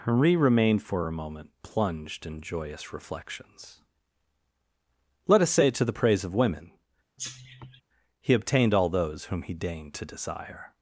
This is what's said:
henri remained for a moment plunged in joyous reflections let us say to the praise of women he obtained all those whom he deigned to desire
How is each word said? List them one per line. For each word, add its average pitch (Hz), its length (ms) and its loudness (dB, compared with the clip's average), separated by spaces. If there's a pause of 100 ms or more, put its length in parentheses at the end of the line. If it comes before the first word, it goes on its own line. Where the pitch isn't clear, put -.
henri 135 300 4
remained 117 480 4
for 87 240 -2
a 82 40 -4
moment 78 400 -8 (120)
plunged 80 600 -4
in 78 160 -10
joyous 78 520 -10
reflections - 880 -14 (1500)
let 202 140 6
us 170 100 2
say 139 200 4
to 123 140 -2
the 113 80 0
praise 107 320 2
of 90 120 -6
women 101 380 0 (1500)
he - 120 2
obtained 117 400 2
all 92 160 4
those 80 360 -2
whom 87 180 -6
he 92 100 -10
deigned 82 420 -8
to - 100 -10
desire - 680 -12 (100)